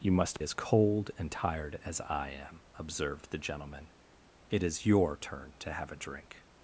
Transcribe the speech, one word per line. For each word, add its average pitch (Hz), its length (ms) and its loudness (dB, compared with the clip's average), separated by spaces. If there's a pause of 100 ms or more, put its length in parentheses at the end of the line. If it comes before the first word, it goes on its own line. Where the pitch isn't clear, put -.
'You 98 80 6
must 90 300 4
as 76 120 -4
cold 104 680 4
and 78 120 -4
tired 80 540 -2
as 85 160 -6
I 69 300 -4
am,' 71 320 -12 (160)
observed 76 500 -4
the 90 80 -4
gentleman; 73 560 -8 (560)
'it 101 140 2
is 85 240 0
your 95 280 6
turn 69 440 -12
to 80 140 -8
have - 180 -6
a 76 40 -10
drink.' - 500 -12 (180)